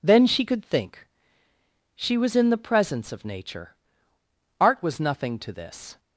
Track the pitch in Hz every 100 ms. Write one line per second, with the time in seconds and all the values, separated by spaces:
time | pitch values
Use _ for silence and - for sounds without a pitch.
0 | 151 226 247 - 240 240 - 147 95 -
1 | _ _ _ _ _ _ _ _ _ _
2 | - 240 247 240 240 233 - 226 202 123
3 | - 113 107 98 - 85 85 _ _ _
4 | _ _ _ _ _ _ 202 262 170 143
5 | 151 139 127 117 - 87 85 - - -
6 | _